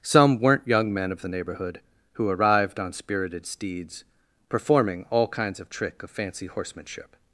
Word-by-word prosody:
Some 140 -5 +7
weren't 135 +2 +4
young 110 -3 +3
men 95 -1 -2
of 95 - -8
the 95 - -7
neighborhood 90 -1 -6 0.3
who 110 -3 -1
arrived 105 +1 +4
on 95 -2 -5
spirited 95 -3 -5
steeds, 90 -1 -8 0.5
performing 105 -12 +2
all 115 0 +3
kinds 100 -3 -4
of - - -15
trick - - -6
of - - -13
fancy - - -7
horsemanship. - - -10
100 Hz, 165 wpm, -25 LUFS, 90-115 Hz, 0.5 s, Some